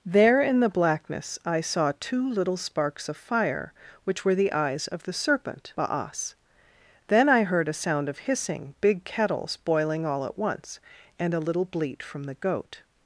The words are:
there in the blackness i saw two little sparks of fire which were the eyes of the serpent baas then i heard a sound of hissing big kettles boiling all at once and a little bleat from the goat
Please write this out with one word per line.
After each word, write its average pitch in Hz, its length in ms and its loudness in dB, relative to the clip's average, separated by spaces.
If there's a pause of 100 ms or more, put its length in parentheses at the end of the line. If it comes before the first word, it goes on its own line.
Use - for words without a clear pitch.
there 214 360 6
in 254 200 4
the 233 80 4
blackness 165 760 -2
i 170 160 0
saw 156 380 0
two 254 280 -4
little 185 300 -2
sparks - 500 -4
of 151 80 -8
fire 185 560 -2 (320)
which 190 220 -4
were 190 80 4
the 190 180 2
eyes 147 360 -2
of 175 160 -8
the 180 100 -8
serpent - 640 -2
baas - 580 -6 (760)
then 247 220 6
i 240 140 6
heard 175 240 2
a 156 160 -6
sound 147 260 0
of 143 100 -8
hissing 175 640 -4
big 202 220 4
kettles - 540 -2
boiling 156 500 0
all 139 180 -2
at - 140 -8
once - 400 -4 (400)
and 170 160 0
a 160 100 -2
little 170 200 0
bleat 156 360 -4
from - 220 -10
the 135 120 -8
goat - 460 -4 (240)